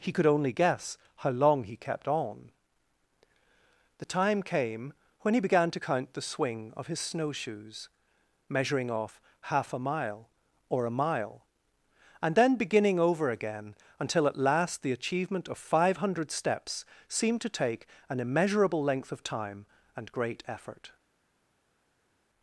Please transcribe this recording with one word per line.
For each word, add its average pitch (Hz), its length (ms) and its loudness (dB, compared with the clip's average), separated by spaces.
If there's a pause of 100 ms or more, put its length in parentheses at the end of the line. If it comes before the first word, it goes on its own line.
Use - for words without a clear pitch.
He 190 100 -4
could 170 140 0
only 147 260 4
guess 165 460 0 (200)
how - 120 -2
long 139 340 4
he 104 140 -10
kept - 300 -8
on. 139 420 -4 (1500)
The 143 60 -12
time 196 360 2
came 127 520 -2 (280)
when 214 140 2
he 254 40 4
began 180 320 4
to - 80 -8
count 131 360 -2
the 135 80 -8
swing 113 560 -4
of 135 100 -10
his 160 140 -6
snowshoes, 117 880 -8 (600)
measuring 131 420 -2
off 110 300 -4 (220)
half 143 300 0
a 139 60 -4
mile, 123 500 -4 (400)
or 123 160 0
a 117 60 -2
mile, 123 520 -2 (800)
and 165 140 2
then 254 180 8
beginning 208 460 4
over 165 280 4
again 107 460 -6 (240)
until 147 300 2
at 139 80 -2
last 147 460 2
the 135 100 -2
achievement 180 560 -4
of 127 100 -8
five 175 380 2
hundred 165 340 -2
steps - 540 -4 (240)
seemed 233 320 0
to 220 80 -6
take 120 380 -2 (220)
an 127 120 -2
immeasurable 170 600 2
length 135 280 -2
of - 140 -10
time 104 420 -8 (300)
and 113 160 -12
great 120 380 -4
effort. - 460 -14 (1500)